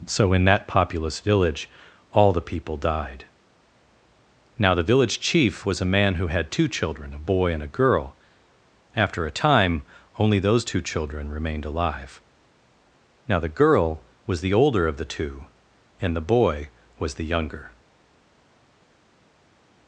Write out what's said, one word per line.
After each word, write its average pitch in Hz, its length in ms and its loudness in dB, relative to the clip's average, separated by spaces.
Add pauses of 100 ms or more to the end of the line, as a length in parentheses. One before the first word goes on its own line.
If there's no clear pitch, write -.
So 95 260 2
in 92 120 4
that 95 220 4
populous 82 520 0
village 92 500 0 (420)
all 104 220 6
the 87 80 0
people 80 340 -8
died. 76 500 -6 (1300)
Now 95 160 4
the 85 160 0
village 127 300 2
chief 131 440 0
was 92 160 -2
a 92 120 0
man 98 240 2
who 87 120 -2
had 80 240 -2
two 160 200 0
children, 73 440 -6
a 71 40 -12
boy 92 340 0
and 76 100 -4
a 73 120 -12
girl. 95 420 0 (800)
After 90 300 0
a 76 60 -6
time, 95 520 2 (340)
only 107 220 2
those 107 260 2
two 92 180 -2
children 76 480 -6
remained 78 360 -6
alive. 73 560 -6 (1040)
Now 92 120 2
the 80 100 -4
girl 85 540 2 (220)
was 90 140 -2
the 95 140 0
older 110 320 2
of 76 100 -2
the 80 80 -8
two, 69 420 -8 (540)
and 87 160 -2
the 80 140 -6
boy 87 380 0 (300)
was 78 180 -6
the 80 100 -8
younger. 78 480 -6 (2250)